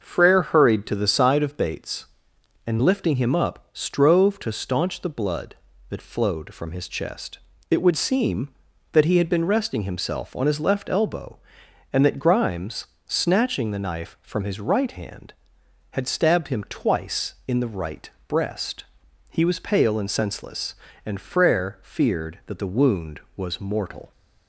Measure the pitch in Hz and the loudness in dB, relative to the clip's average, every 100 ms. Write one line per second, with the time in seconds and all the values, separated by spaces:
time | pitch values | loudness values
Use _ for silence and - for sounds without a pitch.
0 | - - 175 190 160 160 131 107 - 101 | -6 4 6 6 4 4 6 4 0 -2
1 | 101 - 127 147 147 - 87 80 - - | 0 2 2 2 -2 -2 -4 -2 -10 -12
2 | - _ _ _ _ _ - 113 139 202 | -14 _ _ _ _ _ -4 2 2 2
3 | 165 131 120 156 110 - _ - - - | 0 0 0 2 0 -4 _ -10 -8 2
4 | 143 175 196 196 - - - 127 180 - | 6 6 4 0 -8 -6 -2 0 0 -4
5 | 170 147 101 80 50 - _ _ - 98 | -8 -4 -2 -2 -6 -18 _ _ -10 -10
6 | - - 110 82 78 - 85 90 - - | -8 -2 0 0 -8 -10 -8 -8 -8 -8
7 | 87 - - - _ _ _ 165 180 165 | -8 -8 -16 -18 _ _ _ 2 4 2
8 | - 262 160 90 139 _ _ _ _ 156 | -2 0 0 0 -4 _ _ _ _ 4
9 | 151 175 170 170 165 214 208 120 98 87 | 6 2 2 0 2 0 0 -4 -2 -4
10 | - 71 - - 143 147 170 202 - 185 | -4 -6 -6 -2 0 2 0 -2 -2 -2
11 | 202 71 - - _ - - _ _ 135 | -2 -4 -10 -16 _ -20 -20 _ _ 4
12 | 139 135 165 214 151 85 98 - - _ | 4 4 2 4 2 -2 -6 -8 -14 _
13 | _ - - 190 247 - 110 101 98 82 | _ -4 2 2 2 -2 -2 -2 -4 -4
14 | 85 - _ 107 98 98 107 220 277 - | -8 -14 _ -4 -4 -4 0 0 0 -6
15 | - - - _ _ _ _ _ _ - | -12 -14 -18 _ _ _ _ _ _ -6
16 | 127 - 160 175 151 123 - - 226 147 | -4 0 2 2 0 -6 -6 -6 -2 -2
17 | 95 - - - - 123 120 101 80 78 | -2 -8 -8 -10 -4 -2 -2 -4 -6 -8
18 | - _ _ 156 151 - - - - _ | -16 _ _ -2 -2 -6 -10 -12 -18 _
19 | _ _ _ - 170 175 - 196 117 107 | _ _ _ 0 0 0 0 2 2 2
20 | 98 - 107 - - - - - - - | -2 -2 -2 -4 -12 -10 -10 -12 -20 -14
21 | 110 101 - 180 175 104 95 - - - | -10 -10 -4 2 4 2 -2 -8 -12 0
22 | 135 85 120 - - 98 95 101 139 92 | 0 0 -4 -10 -12 -6 -2 2 2 2
23 | 78 73 - - 92 - 98 107 92 - | -4 -12 -14 -8 -6 -6 -4 -4 -4 -10
24 | - _ _ _ | -16 _ _ _